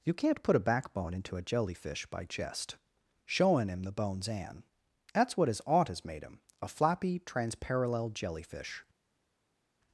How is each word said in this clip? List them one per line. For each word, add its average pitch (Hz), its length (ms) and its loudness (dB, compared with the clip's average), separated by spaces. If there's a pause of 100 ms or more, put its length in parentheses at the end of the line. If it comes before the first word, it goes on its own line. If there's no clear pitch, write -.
"You 170 100 2
can't 294 300 2
put 190 120 6
a 127 40 6
backbone 101 540 0
into 92 220 -6
a 90 60 -4
jellyfish 90 640 -2
by 87 180 -8
jest - 520 -8 (480)
showin' 160 440 4
him 92 140 -4
the 95 80 -4
bones 98 360 -2
an' 101 360 -8 (500)
that's 240 240 2
what 170 100 6
his 110 180 0
aunt 165 240 4
has 87 160 -8
made 76 200 -8
him 64 160 -16 (220)
a 98 60 -6
flappy, 175 520 2
transparallel 120 920 -2
jellyfish. 80 760 -8 (1080)